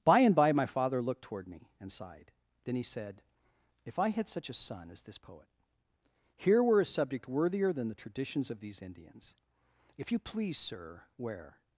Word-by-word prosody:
By 245 - +9
and 235 -6 +8
by 150 -1 +7
my 140 -3 +3
father 130 -1 0
looked 130 +1 -3
toward 95 -4 -10
me 90 -3 -18
and 95 -1 -12
sighed. - - -13 0.3
Then 125 - -4
he 125 - -2
said: 100 -3 -9 0.6
"If - - -9
I - - +3
had 220 -1 -2
such 170 - -7
a - - -9
son 90 -7 -6
as 85 - -15
this - - -13
poet, - - -19 0.9
here 215 +6 +6
were 225 -4 +6
a 195 - +4
subject 135 -6 -2
worthier 175 +8 +1
than 125 -6 -4
the 110 - -9
traditions 130 +5 -5
of 115 -2 -8
these 105 -2 -12
Indians." 85 -5 -17 0.6
"If - - -9
you 235 - +1
please, 210 - -5
sir, 85 -6 -7
where?" 105 - -10
130 Hz, 195 wpm, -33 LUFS, -, 0.9 s, By